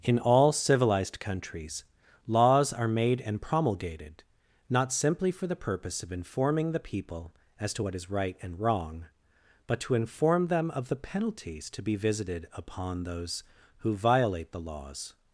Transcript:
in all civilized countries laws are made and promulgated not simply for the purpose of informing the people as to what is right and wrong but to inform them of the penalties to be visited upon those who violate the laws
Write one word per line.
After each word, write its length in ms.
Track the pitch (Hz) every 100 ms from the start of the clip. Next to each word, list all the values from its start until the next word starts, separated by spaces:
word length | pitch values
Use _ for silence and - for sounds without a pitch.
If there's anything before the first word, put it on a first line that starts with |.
in 140 | - 120
all 340 | 120 127 147
civilized 680 | 147 - 135 123 98 95 -
countries 640 | 110 95 - 85 80 - - _ _ _
laws 480 | - 113 120 135 143
are 140 | 123 113
made 340 | 113 120 127
and 200 | 113 107
promulgated 840 | - 160 151 98 87 80 78 80 _ _ _ _ _
not 240 | 127 131
simply 400 | - 147 175 185
for 140 | 180
the 100 | 180
purpose 460 | 175 - 92 92 -
of 100 | 87
informing 600 | 90 87 - 135 156 160
the 80 | 160
people 540 | - 101 - 82 85 _ _ _
as 120 | 104
to 80 | -
what 140 | 101 92
is 140 | 87
right 280 | 101 95 92
and 180 | 92 87
wrong 460 | 110 104 78 82 82 _ _ _ _ _ -
but 140 | 117
to 140 | - 120
inform 520 | 113 - 156 175 180
them 240 | 170 165
of 160 | 139 127
the 80 | 135
penalties 760 | - 196 226 208 87 78 -
to 100 | -
be 160 | 101 104
visited 500 | 110 104 92 85 82
upon 500 | - - - 92 90
those 400 | 87 87 87 - - _ _ _
who 140 | 110
violate 580 | 101 117 131 117 87 82
the 80 | 90
laws 540 | 82 73 69 69 - _ _